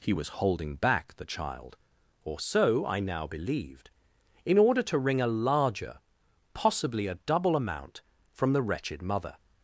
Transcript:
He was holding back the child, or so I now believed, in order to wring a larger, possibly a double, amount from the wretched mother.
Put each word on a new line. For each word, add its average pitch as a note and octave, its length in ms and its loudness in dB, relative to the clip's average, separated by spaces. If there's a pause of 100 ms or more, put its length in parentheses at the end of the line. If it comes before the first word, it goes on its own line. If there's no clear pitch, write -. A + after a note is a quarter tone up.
He G#2+ 120 0
was D#2 180 0
holding D#2+ 460 -2
back A2 420 0
the - 80 -10
child, B1+ 500 -8 (480)
or D2+ 160 -6
so D#3 460 2
I G2 160 -2
now E2+ 260 -4
believed, D#2+ 640 -6 (560)
in F#3+ 120 4
order A#3+ 240 6
to - 160 -2
wring C3 220 2
a B2 80 2
larger, A#2 720 0 (560)
possibly A2+ 520 0
a F2+ 200 -4
double, F3 280 2
amount F2+ 460 -4 (320)
from C3+ 220 2
the C#3 80 2
wretched E2+ 400 -4
mother. F#2 340 -4 (280)